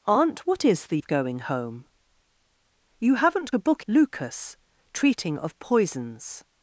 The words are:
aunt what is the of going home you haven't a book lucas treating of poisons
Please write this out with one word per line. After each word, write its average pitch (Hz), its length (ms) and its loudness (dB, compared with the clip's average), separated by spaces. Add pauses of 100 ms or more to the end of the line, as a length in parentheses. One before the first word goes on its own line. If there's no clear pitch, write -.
aunt 262 400 2
what 370 180 0
is 202 220 4
the 160 100 -2
of 147 100 -4
going 127 320 -2
home 120 480 -6 (1120)
you 247 160 4
haven't 330 380 0
a 247 60 0
book 302 260 0
lucas - 720 0 (360)
treating 175 460 0
of - 220 -8
poisons 127 840 -2 (180)